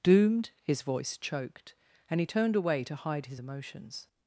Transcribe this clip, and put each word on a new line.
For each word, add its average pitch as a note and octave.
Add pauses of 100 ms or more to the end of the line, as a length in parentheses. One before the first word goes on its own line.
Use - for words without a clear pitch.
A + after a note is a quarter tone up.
Doomed" G#3 (120)
His C#3+
voice C3
choked, - (340)
and E3
he E3+
turned A3
away E3
to D3
hide D3
his B2+
emotions. C#3 (180)